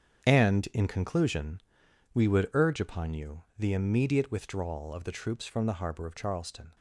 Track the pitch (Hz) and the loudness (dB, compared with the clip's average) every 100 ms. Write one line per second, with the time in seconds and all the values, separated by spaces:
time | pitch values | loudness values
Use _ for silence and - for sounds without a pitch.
0 | _ _ - 135 107 98 - - 98 92 | _ _ 4 6 6 4 2 0 0 0
1 | 90 170 147 78 76 90 _ _ _ _ | -2 0 0 -2 -6 -10 _ _ _ _
2 | _ 120 107 98 95 139 160 147 95 87 | _ 2 4 4 4 2 2 2 -4 -4
3 | 82 78 73 78 - - 107 95 98 113 | -4 -6 -8 -12 -16 -4 -2 0 2 2
4 | 135 139 135 101 - 98 85 78 76 82 | 2 0 0 -6 -6 -6 -4 -6 -8 -8
5 | 87 - 107 113 - 117 110 92 87 80 | -10 -8 -8 -8 -6 -2 -2 -2 -6 -6
6 | 82 - 104 92 85 - 76 _ | -10 -6 -6 -6 -8 -16 -20 _